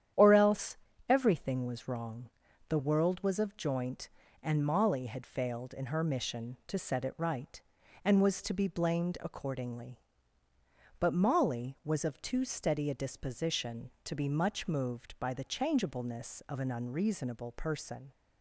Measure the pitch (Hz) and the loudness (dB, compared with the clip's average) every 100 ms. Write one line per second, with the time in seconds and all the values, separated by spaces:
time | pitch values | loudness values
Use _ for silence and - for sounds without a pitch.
0 | _ - 208 208 208 208 - - _ - | _ 8 10 10 8 4 -6 -14 _ -20
1 | - 262 254 160 - 127 123 117 - 120 | 2 4 6 2 0 -2 -2 -6 -6 -6
2 | 117 113 120 _ _ _ - 156 139 151 | -6 -10 -14 _ _ _ -2 0 2 4
3 | 170 180 196 185 214 - 147 131 123 131 | 2 2 -2 0 -2 -2 -2 0 -2 -6
4 | - - - - 147 151 147 165 220 135 | -12 -18 -20 -8 0 2 2 2 2 2
5 | 127 127 - - 123 120 131 - 123 160 | -4 -10 -8 -4 -2 -4 -8 -8 -4 -2
6 | 160 131 - 120 117 127 - 190 - 127 | 0 -2 -4 -6 -8 -12 -6 -6 -2 -2
7 | 131 - 165 131 143 - _ _ _ - | -2 -4 -4 -4 -8 -18 _ _ _ -4
8 | 196 196 196 190 - 185 196 - 170 170 | 2 4 4 2 -4 -2 0 2 0 2
9 | 175 175 160 - 139 127 123 120 123 120 | -2 -4 -8 -6 -6 -4 -6 -8 -12 -16
10 | _ _ _ _ _ _ _ _ - - | _ _ _ _ _ _ _ _ -20 0
11 | - 165 208 339 214 120 127 - 147 151 | 2 4 4 4 2 0 -6 -8 -2 0
12 | 160 - - 254 262 - 170 151 147 135 | 0 -4 -4 -2 -2 -2 0 0 0 -2
13 | 135 - 135 123 165 - 120 117 123 _ | -6 -6 -8 -2 -2 -2 -4 -8 -12 _
14 | - 147 143 147 185 - - 147 127 120 | -8 -2 0 2 0 -2 -2 -2 -2 -6
15 | - - 127 131 - - 294 285 170 127 | -12 -6 -6 -6 -8 -2 0 2 0 -4
16 | 120 117 - - - 127 131 120 120 139 | -6 -6 -10 -16 -10 -4 -4 -4 -4 -2
17 | 214 190 123 117 120 - 160 151 - 120 | -2 0 -6 -6 -10 -6 -4 -4 -6 -12
18 | 135 _ _ _ | -12 _ _ _